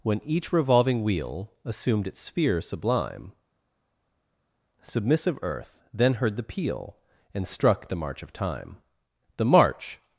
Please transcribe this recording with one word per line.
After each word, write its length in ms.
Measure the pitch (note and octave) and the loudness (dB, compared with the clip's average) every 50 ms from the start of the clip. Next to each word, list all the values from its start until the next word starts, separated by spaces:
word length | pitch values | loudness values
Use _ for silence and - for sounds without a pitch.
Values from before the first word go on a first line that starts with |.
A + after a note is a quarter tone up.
| _ | _
When 160 | A2+ G#2 G#2+ - | 0 -2 -2 -2
each 260 | D3+ D#3 F3 - - | -2 -2 -2 -2 0
revolving 520 | - E3 D3 C3 B2 A#2+ B2 C3 B2+ A#2 G#2+ | 0 0 4 6 6 6 6 4 0 0 0
wheel 480 | G#2+ G2 D#2+ C2+ B1 C2+ E2+ G#2 - _ _ _ | 0 0 0 -2 -4 -6 -8 -10 -10 _ _ _
Assumed 440 | B2 A2 - - B2+ A2+ G#2+ F#2+ | -8 -8 -4 0 0 0 0 0
its 120 | F#2+ - - | -4 -8 -12
sphere 400 | - - _ F3 D#3+ B2+ F#2 E2 | -16 -8 _ 0 2 2 2 0
sublime, 760 | D#2 - - D#2+ G2+ A2 B2+ A#2 C2+ A1 G1+ G1+ A#1 - - _ _ _ _ _ _ _ _ _ _ _ _ _ _ _ _ _ _ _ _ _ _ _ _ _ _ _ _ _ | -2 -4 -8 -4 -2 -2 0 0 -2 -4 -8 -12 -16 -18 -20 _ _ _ _ _ _ _ _ _ _ _ _ _ _ _ _ _ _ _ _ _ _ _ _ _ _ _ _ _
Submissive 560 | _ - - A#2 G#2 A#2 D3+ D#3+ - F#3 D3 - | _ -6 -4 -2 2 2 2 2 2 -2 -4 -2
Earth 420 | - F2+ D2 A#1 - - _ _ _ _ - | -6 -6 -6 -6 -10 -14 _ _ _ _ 0
then 200 | G#2+ A#2+ C3 C3 | 2 2 2 4
heard 220 | G#2 B2+ A2 G2+ | 2 0 -2 -2
the 60 | A2+ | -2
peal, 540 | A2+ - - G3 F3 G#2 C#2 G#1 G1+ - - _ _ _ _ _ _ _ - | -8 -8 -8 -4 -4 -4 -4 -4 -8 -14 -16 _ _ _ _ _ _ _ -6
And 120 | G2+ F#2+ | -6 -6
struck 420 | - - - - B2 G2 - - - | -6 -4 2 4 4 4 4 -2 -8
the 80 | F#2+ | -6
march 260 | E2+ D#2 C#2+ C#2 - | -4 -4 -6 -6 -8
of 100 | - - | -12 -16
time. 460 | - - G2+ F2+ D2 A1 G1+ - E2+ - _ _ _ _ _ _ _ _ _ _ _ | -6 -4 -4 -4 -4 -6 -10 -14 -18 -20 _ _ _ _ _ _ _ _ _ _ _
The 100 | - A2+ | 0 2
march 540 | A#2 D#3+ F3+ A#2 D2 - - - - - _ _ _ _ | 6 8 6 6 6 2 -6 -14 -16 -16 _ _ _ _